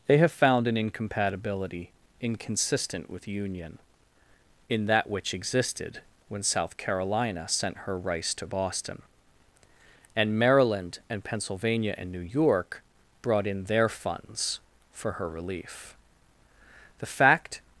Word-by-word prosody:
They 140 Hz, -, +8 dB
have 170 Hz, +1 st, +7 dB
found 125 Hz, -5 st, +5 dB
an 115 Hz, -1 st, +2 dB
incompatibility 100 Hz, -4 st, -3 dB, 0.3 s
inconsistent 110 Hz, -3 st, -1 dB
with 90 Hz, -, -13 dB
union, 95 Hz, -5 st, -7 dB, 0.9 s
in 110 Hz, -2 st, 0 dB
that 110 Hz, 0 st, +4 dB
which 100 Hz, -3 st, -3 dB
existed 120 Hz, +7 st, -2 dB, 0.3 s
when 100 Hz, -1 st, -8 dB
South -, -, +1 dB
Carolina 95 Hz, -1 st, -2 dB
sent -, -, 0 dB
her 95 Hz, -1 st, -4 dB
rice 90 Hz, -2 st, -2 dB
to -, -, -8 dB
Boston, 95 Hz, -1 st, -4 dB, 1.1 s
and 110 Hz, 0 st, +3 dB
Maryland 115 Hz, -7 st, +5 dB
and 105 Hz, -4 st, -5 dB
Pennsylvania 110 Hz, 0 st, -2 dB
and 90 Hz, -, -9 dB
New 90 Hz, -1 st, -8 dB
York 125 Hz, -, +1 dB, 0.4 s
brought 105 Hz, -3 st, +1 dB
in 95 Hz, -2 st, -4 dB
their 110 Hz, +3 st, +4 dB
funds -, -, -4 dB, 0.3 s
for -, -, -5 dB
her 85 Hz, -, -5 dB
relief. 85 Hz, +2 st, -10 dB, 1.1 s
The -, -, -8 dB
fact -, -, +5 dB
100 Hz, 120 wpm, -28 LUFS, 95-115 Hz, 1.1 s, They